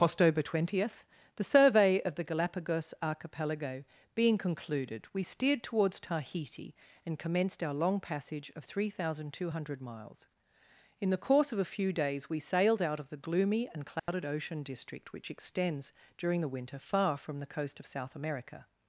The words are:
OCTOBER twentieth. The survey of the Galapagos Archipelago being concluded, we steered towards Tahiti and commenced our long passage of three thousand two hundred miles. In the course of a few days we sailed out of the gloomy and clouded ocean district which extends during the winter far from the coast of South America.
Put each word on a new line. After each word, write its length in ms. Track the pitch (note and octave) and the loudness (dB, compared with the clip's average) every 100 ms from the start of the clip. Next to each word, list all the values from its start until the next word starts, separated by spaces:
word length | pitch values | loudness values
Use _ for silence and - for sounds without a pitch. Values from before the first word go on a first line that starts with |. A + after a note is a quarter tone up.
OCTOBER 420 | E3+ - E3+ D#3 | 2 6 6 6
twentieth. 600 | - D#3+ E3+ G3 A3+ - - _ - | 0 0 0 0 -2 -6 -20 _ -20
The 80 | - | -6
survey 560 | G3+ C#4 C#4 G#3+ G3 F#3 | 4 8 8 8 6 4
of 120 | F3 | 0
the 80 | D3+ | -4
Galapagos 680 | D#3+ D#3+ E3+ F#3 D#3+ E3 - - | -2 0 0 -2 -2 -2 -2 -4
Archipelago 800 | D#3+ D3+ - - D3+ D3+ C#3+ C3 C#3 - _ | -2 -2 -8 -4 -4 -2 -4 -6 -12 -20 _
being 220 | - A#3 G#3+ | 4 4 4
concluded, 720 | F3+ E3 - D3 B2+ A2+ - | 2 -2 0 -2 0 -6 -6
we 120 | F#3+ | -4
steered 420 | F#3 - C4 C#4+ | -4 0 2 2
towards 360 | - A3 G3 - | 0 2 2 0
Tahiti 760 | - E3 C#3 F3 D3 - - - - - - | -4 -4 -2 -6 -6 -10 -14 -16 -20 -12 -8
and 100 | D#3 | -6
commenced 460 | E3 F3 F#3 - | 0 0 0 -2
our 100 | D#3 | -4
long 260 | C#3+ E3+ G3 | 0 0 0
passage 540 | - D3 - D3+ C#3 | -2 -6 -4 -8 -8
of 80 | - | -14
three 280 | - G3 G#3+ | -6 -2 -2
thousand 420 | - E3 D3+ D3+ | -2 -2 -2 -6
two 160 | - F3 | -6 -4
hundred 340 | D#3+ D3 C3+ | -4 -6 -8
miles. 460 | B2+ A2+ G#2+ - - _ _ _ _ - _ _ | -8 -10 -14 -18 -20 _ _ _ _ -20 _ _
In 120 | F#3+ | 0
the 60 | F#3 | 0
course 360 | - C#4 C#4+ | 6 4 6
of 60 | G#3 | 0
a 120 | F#3 | -2
few 220 | - F#3+ | 0 0
days 360 | E3+ C#3+ C#3+ - | 2 0 -2 -4
we 120 | D#3 | -6
sailed 420 | - F3+ G#3 A3 | 0 4 4 4
out 160 | E3 D3+ | 0 -2
of 100 | C#3+ | -6
the 80 | D3 | -10
gloomy 520 | D#3+ E3+ G3 A3 A#3+ | -2 2 2 2 -2
and 120 | D3+ | -6
clouded 400 | C#3+ - - F3+ | -6 -6 -4 -4
ocean 400 | D3 D3+ - D#3 | -2 -4 -4 -6
district 480 | C#3+ B2+ - - - | -6 -8 -8 -12 -10
which 180 | - - | -12 -10
extends 640 | - - - F3+ C#3+ - _ - - | -8 -4 0 0 -2 -8 _ -20 -4
during 240 | E3+ F3 | 0 0
the 80 | D3+ | 0
winter 300 | B2+ B2 C#3 | -4 -8 -10
far 380 | - G3 F#3+ C#3+ | -2 2 2 0
from 220 | - C#3+ | -4 -6
the 80 | D3 | -6
coast 320 | - C#3+ - | -4 -6 -6
of 80 | - | -8
South 300 | C#3 B2+ C#3 | -6 -6 -6
America. 500 | D#3 C#3 - D3 - _ | -4 -4 -8 -18 -20 _